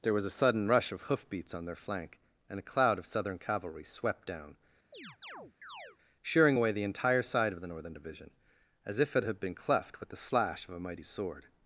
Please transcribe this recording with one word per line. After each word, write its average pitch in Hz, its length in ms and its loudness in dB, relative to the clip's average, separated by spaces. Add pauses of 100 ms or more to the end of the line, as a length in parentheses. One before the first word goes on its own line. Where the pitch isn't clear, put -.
There 110 120 4
was 104 100 2
a 95 60 -2
sudden 110 360 4
rush 117 240 4
of 90 120 -8
hoofbeats - 500 -4
on 85 120 -6
their 87 100 -6
flank, 92 440 -8 (300)
and 101 80 -6
a - 140 -10
cloud 120 260 6
of - 80 -10
Southern 98 320 -2
cavalry 85 460 -4
swept - 420 -4
down, 76 320 -8 (1700)
shearing 151 340 6
away 117 160 4
the 101 120 -2
entire 123 400 2
side 113 300 2
of 85 80 -10
the 90 60 -10
Northern 82 260 -8
division 78 380 -12 (540)
as 107 160 0
if 139 160 2
it 113 80 4
had 107 120 -2
been 92 160 -4
cleft - 460 0
with - 120 -12
the 92 60 -10
slash 101 520 0
of 90 40 -10
a 87 60 -8
mighty 87 240 -8
sword. 85 440 -6 (180)